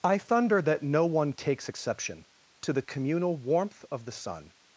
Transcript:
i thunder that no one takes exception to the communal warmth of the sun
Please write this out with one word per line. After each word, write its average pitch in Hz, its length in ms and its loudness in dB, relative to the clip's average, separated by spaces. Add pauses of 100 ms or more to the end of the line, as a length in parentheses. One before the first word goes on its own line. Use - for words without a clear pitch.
i 190 140 4
thunder 226 460 4
that 147 180 2
no 147 240 4
one 156 280 2
takes - 360 -4
exception - 580 -8 (360)
to 160 100 -4
the 135 120 0
communal 160 540 -2
warmth 156 540 -2
of 120 160 -8
the 120 60 -12
sun 82 400 -12 (240)